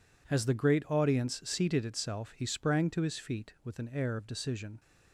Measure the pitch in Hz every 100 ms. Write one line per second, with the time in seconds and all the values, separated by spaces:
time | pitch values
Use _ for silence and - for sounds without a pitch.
0 | _ _ - 139 117 117 143 147 - 151
1 | 147 131 123 - - - 180 151 113 -
2 | - 104 113 - 123 - 151 151 165 170
3 | 160 - - 113 113 - 123 113 117 139
4 | 127 110 104 - - 117 107 110 _ _
5 | _